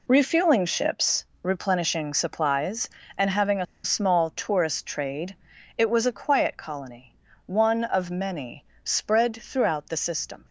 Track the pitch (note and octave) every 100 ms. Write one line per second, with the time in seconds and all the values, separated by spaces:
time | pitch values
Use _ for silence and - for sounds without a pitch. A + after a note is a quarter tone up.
0 | - C4+ C4 E4 F4+ A#3 F3 - - -
1 | - - - _ F3+ F#3+ - F3+ E3 E3
2 | D3+ D3 D#3+ - D3 C#3 D#3+ A3+ - -
3 | - - G3 F#3+ G3+ G3+ F3+ _ - -
4 | G3 F3 E3 - - G3 D#3+ - - -
5 | C#3 C#3 F#3 - - - - - A3+ A3+
6 | A#3+ A#3 - C#4 F3+ - - D3 C3 A#2+
7 | - _ _ - - F#3+ A3 A3+ A#3 F#3+
8 | F3 F3+ F#3+ E3+ B2 C#3 _ _ - -
9 | - A3 A#3+ A3+ - C4 G#3 D3+ - D#3+
10 | - D#3+ - - -